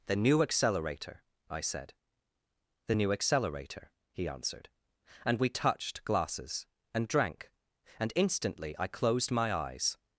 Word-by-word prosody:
"The 100 Hz, -, +2 dB
New 135 Hz, +10 st, +6 dB
Accelerator," 80 Hz, -, +1 dB, 0.3 s
I -, -, -6 dB
said. -, -, -3 dB, 0.9 s
"The 115 Hz, -, +3 dB
New 105 Hz, -2 st, +3 dB
Accelerator," 70 Hz, -8 st, 0 dB, 0.2 s
he 90 Hz, -3 st, -4 dB
answered, 65 Hz, -3 st, -5 dB, 0.6 s
and 120 Hz, +1 st, +2 dB
we 130 Hz, -, +4 dB
touched -, -, -1 dB
glasses -, -, -1 dB, 0.3 s
and 115 Hz, 0 st, +1 dB
drank, -, -, 0 dB, 0.5 s
and 110 Hz, 0 st, -1 dB
instantly 170 Hz, -, +1 dB
I 90 Hz, +3 st, -1 dB
closed 120 Hz, +5 st, +1 dB
my 115 Hz, -3 st, +2 dB
eyes. 65 Hz, -9 st, 0 dB
105 Hz, 130 wpm, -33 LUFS, 80-120 Hz, 0.9 s, New